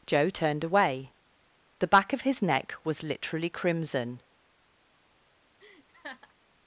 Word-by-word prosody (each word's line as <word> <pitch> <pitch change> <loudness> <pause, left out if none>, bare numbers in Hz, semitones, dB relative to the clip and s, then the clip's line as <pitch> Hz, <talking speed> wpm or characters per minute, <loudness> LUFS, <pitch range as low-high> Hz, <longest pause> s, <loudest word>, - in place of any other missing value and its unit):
Joe 150 +1 +3
turned 155 -4 -1
away; 165 -8 +2 0.7
the 185 - 0
back 195 - +6
of 270 - -2
his 270 -3 -1
neck 155 -8 0
was 155 0 -3
literally 160 +3 -4
crimson. 145 -9 -2
160 Hz, 100 wpm, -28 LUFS, 145-185 Hz, 0.7 s, back